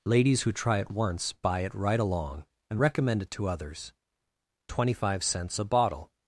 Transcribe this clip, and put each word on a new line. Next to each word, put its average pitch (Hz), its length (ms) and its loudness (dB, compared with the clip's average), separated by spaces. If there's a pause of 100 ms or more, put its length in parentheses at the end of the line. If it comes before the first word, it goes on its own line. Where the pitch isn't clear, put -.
Ladies 123 340 6
who 113 100 2
try 107 280 0
it 95 100 -4
once 101 420 -2
buy 92 280 -2
it 95 160 -4
right 101 240 2
along, 82 460 -2 (260)
and 110 100 -2
recommend 131 420 2
it 95 100 -8
to 98 180 -2
others. 78 420 -8 (800)
Twenty 120 240 0
five 98 320 -2
cents 87 340 -4
a - 60 -2
bottle. 120 440 0 (180)